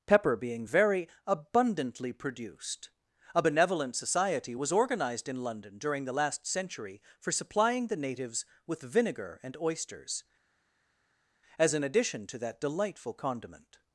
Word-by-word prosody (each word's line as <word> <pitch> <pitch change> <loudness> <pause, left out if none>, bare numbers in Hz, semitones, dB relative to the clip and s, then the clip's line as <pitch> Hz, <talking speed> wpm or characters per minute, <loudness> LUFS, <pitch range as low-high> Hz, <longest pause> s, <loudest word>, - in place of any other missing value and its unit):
Pepper 205 0 +7
being 115 -2 -6
very 190 - +5 0.2
abundantly 150 - +1
produced, 120 - -7 0.5
a 170 - +7
benevolent 160 -4 +4
society 180 -9 +1
was 145 +6 -1
organized 180 - +2
in 130 -2 -5
London 105 -4 -8
during 140 +3 -2
the 130 - -5
last 145 +1 0
century 175 - -4 0.2
for - - -3
supplying 235 +3 +3
the 215 - -1
natives 130 -4 -4 0.2
with 165 -3 -5
vinegar 210 - 0
and 130 +1 -10
oysters, 160 0 -3 1.4
as 160 -1 +6
an 155 -2 +1
addition 140 - +1
to 130 - -8
that 115 -2 -7
delightful 175 +7 -2
condiment. 130 -5 -7
145 Hz, 135 wpm, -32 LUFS, 125-185 Hz, 1.4 s, Pepper